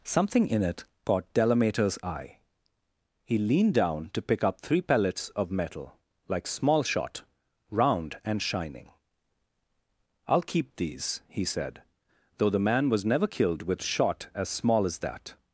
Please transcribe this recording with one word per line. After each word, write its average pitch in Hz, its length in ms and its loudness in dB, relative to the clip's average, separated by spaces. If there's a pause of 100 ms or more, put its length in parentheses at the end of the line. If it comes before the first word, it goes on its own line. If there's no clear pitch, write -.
Something 202 440 2
in 107 160 2
it 87 220 -2 (200)
caught 95 280 0
Delamater's 113 680 2
eye. 76 360 -8 (840)
He 117 140 -2
leaned 147 360 2
down 82 400 0
to 110 80 -2
pick - 220 0
up 98 180 0
three 175 200 0
pellets 107 480 0
of 95 220 -4
metal, 82 440 -6 (320)
like 90 200 -4
small 147 360 2
shot, - 380 -4 (480)
round 104 560 0
and 107 160 -2
shining. 73 480 -6 (1400)
"I'll 160 140 2
keep - 360 -4
these," 73 500 -6
he 98 180 -4
said, 71 380 -6 (560)
"though 107 100 4
the 98 160 2
man 127 240 4
was 104 160 2
never 143 220 2
killed 85 380 0
with 90 200 -2
shot - 500 -2
as 98 140 -4
small 113 380 0
as 85 140 -4
that." - 340 -8 (200)